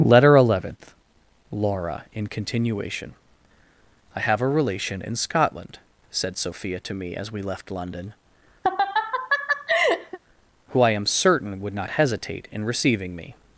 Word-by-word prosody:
LETTER 145 +2 +9
Eleventh 110 - +4 0.6
LAURA 100 -5 -3
in 110 -1 -5
continuation 110 +1 -4 1.0
"I - - -5
have 110 +2 +1
a 130 - +2
Relation 105 - -1
in 115 - -7
Scotland - - 0 0.3
(said - - -2
Sophia 90 -1 -5
to 100 - -9
me 90 -2 -8
as 105 +3 -8
we 105 -2 -7
left 95 0 -8
London) 90 +2 -9 2.6
who 130 - +3
I 120 - +7
am 105 -1 -1
certain 105 - +3
would 100 -1 -7
not 100 -2 -6
hesitate 130 - -1
in 105 +1 -6
receiving 115 -7 0
me." 80 - -15
105 Hz, 130 wpm, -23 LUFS, 95-120 Hz, 2.6 s, LETTER